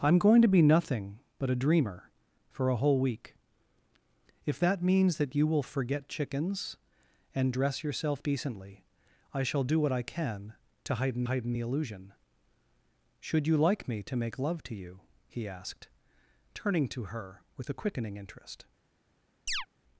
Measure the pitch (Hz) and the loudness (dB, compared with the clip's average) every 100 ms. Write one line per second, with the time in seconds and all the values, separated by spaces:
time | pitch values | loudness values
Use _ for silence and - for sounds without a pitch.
0 | 147 175 202 233 226 185 151 160 - 117 | 6 6 8 8 8 8 8 6 4 -4
1 | 98 104 _ _ 127 123 139 170 110 90 | -4 -12 _ _ -2 0 2 2 2 -4
2 | - _ _ _ _ - 131 120 147 135 | -18 _ _ _ _ -2 0 2 2 2
3 | 131 113 - _ _ _ _ _ _ _ | 0 -2 -12 _ _ _ _ _ _ _
4 | _ _ _ _ - 135 175 190 180 190 | _ _ _ _ -6 0 0 0 2 4
5 | 185 - 139 143 156 160 - 143 123 143 | 4 2 -2 0 2 0 -2 -4 -2 -4
6 | - - 143 139 175 196 - - _ _ | -6 -8 -4 -2 -2 -4 -8 -14 _ _
7 | _ _ _ 135 131 123 139 135 151 131 | _ _ _ -2 0 0 -2 -2 -6 -4
8 | 151 139 147 139 143 104 98 101 _ _ | -4 -2 -2 -2 -4 -8 -14 -18 _ _
9 | _ _ _ 139 131 147 131 156 147 127 | _ _ _ -4 -2 -2 0 0 2 -2
10 | 120 - 143 101 104 - _ _ - 117 | -4 -4 -4 -4 -10 -16 _ _ -4 -2
11 | 131 120 120 131 117 120 117 139 131 101 | 0 -2 -2 -2 -2 -4 -2 -4 -4 -8
12 | 95 _ _ _ _ _ _ _ _ _ | -16 _ _ _ _ _ _ _ _ _
13 | _ _ - 160 147 156 160 214 - 110 | _ _ -2 0 2 4 4 2 -2 -6
14 | - 127 117 117 143 170 - 107 90 92 | -4 -2 -2 -4 -4 -4 -8 -10 -10 -14
15 | _ _ _ 120 104 92 - - - _ | _ _ _ -8 -8 -8 -12 -14 -20 _
16 | _ _ _ _ _ - 208 180 131 - | _ _ _ _ _ -6 0 0 0 -2
17 | 98 113 95 92 _ - 120 131 107 127 | -6 -8 -10 -16 _ -10 -8 -4 -4 -4
18 | 113 101 98 - - - - _ _ _ | -6 -8 -12 -16 -18 -18 -20 _ _ _
19 | _ _ _ _ - - 906 _ _ | _ _ _ _ -6 -4 -6 _ _